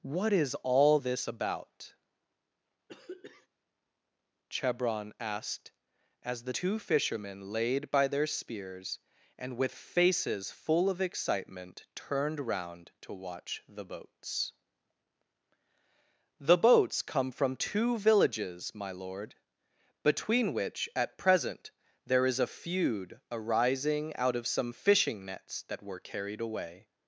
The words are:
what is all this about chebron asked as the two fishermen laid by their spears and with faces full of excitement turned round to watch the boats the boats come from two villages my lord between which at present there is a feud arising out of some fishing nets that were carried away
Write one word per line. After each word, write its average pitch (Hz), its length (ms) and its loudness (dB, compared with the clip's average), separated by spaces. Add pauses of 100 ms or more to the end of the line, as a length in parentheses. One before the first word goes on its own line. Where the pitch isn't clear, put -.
what 180 320 0
is 156 220 2
all 139 420 6
this 127 320 -2
about 104 640 -6 (2500)
chebron 117 680 -2
asked 110 540 -6 (500)
as 120 220 -4
the 123 100 -4
two 190 300 -2
fishermen 101 720 -2
laid 123 400 0
by 139 160 6
their 143 200 0
spears 95 720 -8 (380)
and 127 200 -8
with 127 160 0
faces 156 800 0
full 170 380 2
of 180 120 -2
excitement 98 840 -4 (100)
turned 147 440 -2
round 90 640 -4
to - 120 -10
watch 92 540 -8
the 101 180 -10
boats - 680 -8 (1900)
the 151 180 6
boats 175 460 6
come 131 300 -2
from 131 240 -2
two 233 420 -2
villages 120 760 2
my 98 200 -6
lord 95 420 -8 (720)
between 208 480 2
which 101 420 -4
at - 240 -2
present 143 520 2 (360)
there 127 180 4
is 127 140 2
a 123 80 4
feud 135 720 -2 (140)
arising 131 840 0
out 123 220 2
of 120 100 -4
some 120 240 -2
fishing 117 540 2
nets - 380 -10
that - 200 -8
were 98 160 -8
carried 104 420 -6
away 101 460 -6 (200)